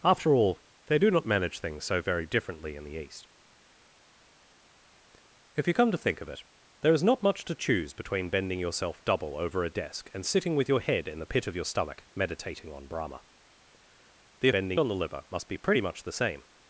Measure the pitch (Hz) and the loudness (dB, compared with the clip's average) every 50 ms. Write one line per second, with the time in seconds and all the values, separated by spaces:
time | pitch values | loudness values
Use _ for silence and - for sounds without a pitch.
0 | - 175 185 - - 160 143 123 110 95 87 - - _ _ _ _ - 151 151 | 6 6 4 6 6 6 6 8 6 6 4 0 -8 _ _ _ _ 0 2 4
1 | 185 220 185 165 - 110 107 98 90 85 - - - 82 76 76 - - 95 90 | 6 6 4 4 2 2 2 2 2 0 -4 -4 -8 -8 -8 -8 -4 -2 -2 0
2 | 82 101 90 85 82 80 - 117 - - 87 78 80 78 73 73 73 73 76 80 | 0 0 0 0 -2 0 0 -2 -2 -2 -12 -8 -10 -10 -10 -8 -10 -10 -8 -10
3 | 76 - - - - - _ _ _ _ _ _ _ _ _ _ _ _ _ _ | -10 -10 -14 -20 -20 -20 _ _ _ _ _ _ _ _ _ _ _ _ _ _
4 | _ _ _ _ _ _ _ _ _ _ _ _ _ _ _ _ _ _ _ - | _ _ _ _ _ _ _ _ _ _ _ _ _ _ _ _ _ _ _ -20
5 | _ _ - - _ _ _ _ _ _ _ - 143 175 170 - 240 233 190 - | _ _ -20 -20 _ _ _ _ _ _ _ -2 0 2 4 4 4 4 4 2
6 | - 107 82 - 82 71 71 - - _ _ _ _ _ _ _ - 151 165 143 | 0 -2 -2 -2 -8 -12 -12 -14 -16 _ _ _ _ _ _ _ 4 4 6 6
7 | 156 214 262 - - 196 190 - - - 165 - - - 120 92 80 71 - - | 6 4 4 4 2 0 0 0 -6 -8 -8 -4 0 0 2 0 0 -4 -8 -12
8 | - - 104 95 92 90 98 95 95 92 92 90 90 87 - - 92 85 82 - | -6 -4 -2 -2 -2 0 0 0 0 0 -2 -2 -2 -4 -2 -4 -4 -6 -6 -4
9 | _ - 98 87 80 76 71 76 87 85 82 92 87 85 - 101 80 73 - - | _ 0 0 0 0 -6 -4 -4 -4 -2 0 0 -2 0 -2 -4 -6 -6 -10 -14
10 | - - - 98 92 - - 190 - 175 160 143 131 135 139 123 - - 131 90 | -14 -10 -10 -6 -4 0 0 0 0 0 0 0 2 2 0 0 2 0 -2 0
11 | 78 - 78 80 80 - - 131 - 104 85 87 80 - - - 85 73 69 - | -2 -6 -8 -8 -8 -2 -2 -2 -2 -2 -6 -4 -6 -4 -2 -4 -4 -4 -8 -14
12 | - - _ 98 98 85 85 - - 95 80 - - 80 73 69 69 69 82 82 | -18 -14 _ -4 -4 -4 -4 -8 -8 -10 -10 -10 -12 -14 -14 -14 -12 -8 -8 -8
13 | 80 71 67 64 - _ _ _ _ _ _ _ _ _ - _ _ _ - - | -6 -8 -10 -14 -18 _ _ _ _ _ _ _ _ _ -20 _ _ _ -20 -20
14 | - - - _ - - _ _ 127 131 113 95 95 92 92 160 151 117 101 92 | -20 -20 -20 _ -20 -20 _ _ 2 2 2 2 0 0 0 0 2 0 0 -2
15 | 85 78 - 71 - _ - 87 - - 98 - - - 208 127 101 90 - - | -2 -4 -4 -10 -10 _ -8 -8 -6 -6 -10 -4 -2 0 0 0 0 -2 -6 -8
16 | - 92 - - 123 107 76 65 - _ _ _ _ | -10 -10 -4 -2 -2 -2 -4 -6 -14 _ _ _ _